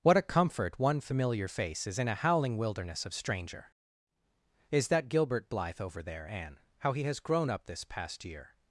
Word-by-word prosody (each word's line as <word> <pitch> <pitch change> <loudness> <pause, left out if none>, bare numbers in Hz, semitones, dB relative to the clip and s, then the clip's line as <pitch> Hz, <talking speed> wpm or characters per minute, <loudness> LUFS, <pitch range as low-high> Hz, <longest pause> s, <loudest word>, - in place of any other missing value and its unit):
What 175 +4 +10
a 195 - +5
comfort 170 -5 +2
one 140 +3 +4
familiar 125 -7 0
face 80 -3 -3
is 105 0 -4
in 125 - +2
a 110 - +1
howling 150 -3 +3
wilderness 95 -7 -3
of - - -9
stranger!" 85 -2 -5 1.0
"Is 145 -5 +4
that 160 -3 +3
Gilbert 145 -8 +2
Blythe 95 -7 -4
over 95 -4 -7
there, 80 -2 -9
Anne? 80 -9 -9 0.2
How 140 - +2
he 145 +2 -2
has 145 0 -1
grown 160 -4 +2
up - - -5
this - - -7
past - - -8
year! - - -13
125 Hz, 195 wpm, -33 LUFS, 95-145 Hz, 1.0 s, What